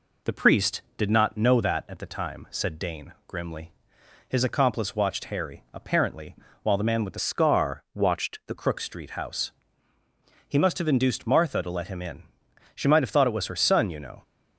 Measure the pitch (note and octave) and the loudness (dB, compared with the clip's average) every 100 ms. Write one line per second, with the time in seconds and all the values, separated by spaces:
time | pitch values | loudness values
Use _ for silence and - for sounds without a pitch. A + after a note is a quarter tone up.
0 | _ _ - - A#3 A#2+ - - _ - | _ _ -6 2 4 4 0 -6 _ -6
1 | G2+ A2 G#2+ G#2+ A#2 B2+ F#2+ D#2+ - - | 2 4 2 2 2 4 2 -2 -6 -14
2 | F2+ - E2+ C#2 - - G2 D#2+ F2+ D#2 | -10 -6 -6 -8 -12 -6 -6 -4 -8 -8
3 | C#2+ - - F2+ F2 D#2+ E2 _ _ _ | -12 -20 -10 -8 -6 -8 -12 _ _ _
4 | - - _ B2+ B2 - C3 A#2+ G#2 G#2+ | -20 -20 _ 0 0 2 2 2 -4 0
5 | G2 - - G2 D#2 C#2+ _ E2 - E3+ | 0 0 -6 -6 -6 -10 _ -16 -2 0
6 | B2 D#2 D2+ - - _ A2 G2+ G#2+ A2+ | 0 -4 -14 -16 -20 _ 0 2 2 0
7 | G2+ F#2+ - - D#3+ G#2+ C#2+ C#2 _ G2+ | -2 -4 -8 0 4 4 2 -4 _ 0
8 | G2 F2 - - - F2 C3+ - - F2 | 2 2 -4 -10 -10 -4 -2 -2 -8 -10
9 | C#2+ - C#2 - - _ _ _ _ _ | -8 -8 -6 -6 -8 _ _ _ _ _
10 | _ _ _ _ _ C#3+ F3+ - D#3+ C3+ | _ _ _ _ _ 2 2 2 2 2
11 | C3 - - C#3+ E3+ G2 F2 F2 F2 F#2 | 2 0 2 2 2 -2 -4 -6 -6 -6
12 | F2 C#2+ - _ _ _ _ - C#3+ D3+ | -6 -10 -16 _ _ _ _ -2 4 4
13 | C3 D3 B2+ G#2+ - F#2 - F#3 G#2 D2+ | 4 2 2 2 -4 -2 2 2 2 -4
14 | C#2 - _ _ _ | -10 -14 _ _ _